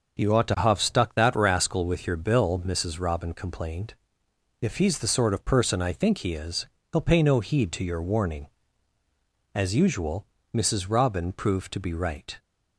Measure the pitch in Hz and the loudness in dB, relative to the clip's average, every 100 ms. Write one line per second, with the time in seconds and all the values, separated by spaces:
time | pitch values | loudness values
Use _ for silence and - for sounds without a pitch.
0 | _ - 104 110 113 98 110 101 - 127 | _ -2 2 2 2 2 2 2 2 2
1 | 117 - 117 110 104 90 - 92 87 90 | 2 4 2 4 2 2 0 -2 -2 -2
2 | - 85 82 120 92 90 90 90 90 82 | -2 -4 0 2 2 -2 -2 -4 -4 -4
3 | 87 85 85 - 90 - 85 82 107 - | -4 -2 -4 -6 -8 -8 -8 -8 -10 -14
4 | _ _ _ _ _ _ 110 - 196 160 | _ _ _ _ _ _ -6 0 0 0
5 | 113 - 113 95 - 131 113 95 90 90 | -2 2 2 0 2 2 2 0 -2 0
6 | 202 214 92 78 80 - - _ _ 165 | 0 0 -2 -6 -6 -8 -10 _ _ -2
7 | - 170 147 131 - 147 98 - 92 85 | 4 4 6 4 2 0 0 -2 -4 -4
8 | 87 110 92 76 73 _ _ _ _ _ | 0 0 0 -4 -12 _ _ _ _ _
9 | _ _ _ _ _ 104 95 113 190 101 | _ _ _ _ _ -2 0 2 2 2
10 | 78 87 - _ _ 117 101 107 92 113 | -4 -4 -8 _ _ -2 0 -2 0 2
11 | 131 95 87 - 107 95 - 104 92 82 | 2 0 -4 -2 0 0 -2 -8 -6 -2
12 | 87 73 - - _ _ _ | -4 -4 -14 -18 _ _ _